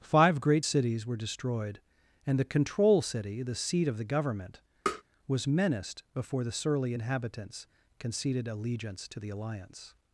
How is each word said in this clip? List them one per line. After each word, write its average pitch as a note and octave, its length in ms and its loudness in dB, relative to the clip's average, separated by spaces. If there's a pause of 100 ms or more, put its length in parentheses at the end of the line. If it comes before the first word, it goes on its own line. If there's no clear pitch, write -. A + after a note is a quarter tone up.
Five D#3 400 6
great D3 240 4
cities A#2 420 0
were A#2+ 120 -4
destroyed, A2 640 -4 (440)
and C3+ 140 2
the C3+ 60 2
Control G3 560 4
City, G#2+ 420 -4
the B2 140 -4
seat F3 320 0
of A2+ 100 -2
the A2+ 60 -4
government, A2+ 580 -4 (680)
was C3+ 200 0
menaced D3 560 0 (100)
before B2+ 300 -4
the A#2 80 -2
surly C3+ 420 0
inhabitants A#2+ 760 -6 (320)
conceded B2 500 -2
allegiance A2 600 -6
to - 120 -10
the G#2 100 -8
Alliance. G#2 640 -10 (200)